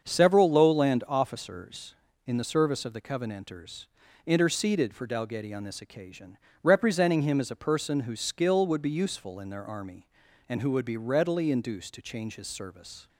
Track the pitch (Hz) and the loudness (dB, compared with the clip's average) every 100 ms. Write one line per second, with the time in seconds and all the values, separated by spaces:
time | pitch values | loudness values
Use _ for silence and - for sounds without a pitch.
0 | - - 180 196 180 151 160 156 139 127 | -6 4 6 8 6 8 6 6 2 2
1 | - 135 131 113 - 92 - - - _ | 0 -2 -2 -6 -12 -14 -14 -16 -18 _
2 | _ _ - 120 117 160 156 135 123 110 | _ _ -6 -4 0 2 2 0 -6 -10
3 | - 135 117 101 98 90 85 - - _ | -8 -8 -6 -8 -12 -16 -16 -18 -20 _
4 | - _ - 165 170 - 214 202 117 - | -20 _ 0 4 4 2 0 2 0 -2
5 | 120 117 110 113 104 101 101 - - - | -6 -6 -4 -8 -8 -8 -10 -12 -16 -18
6 | 92 - 92 95 _ _ 156 196 233 175 | -18 -18 -20 -20 _ _ 4 6 6 4
7 | 175 160 147 143 123 120 - 151 - 143 | 4 4 2 0 -2 -4 -2 -2 0 -2
8 | 120 113 - - 175 190 190 156 143 151 | -2 -6 -8 0 2 2 2 0 -2 -2
9 | 190 - 98 92 98 101 101 107 95 90 | -2 -4 -12 -12 -10 -10 -10 -10 -10 -14
10 | _ _ _ _ _ 120 139 131 120 113 | _ _ _ _ _ -2 0 0 -2 -6
11 | 113 143 170 170 160 127 117 98 - - | 0 2 2 0 0 0 -2 -8 -10 -16
12 | - 117 110 107 98 - 95 90 - - | -12 -8 -8 -10 -14 -12 -12 -14 -20 -20
13 | - | -20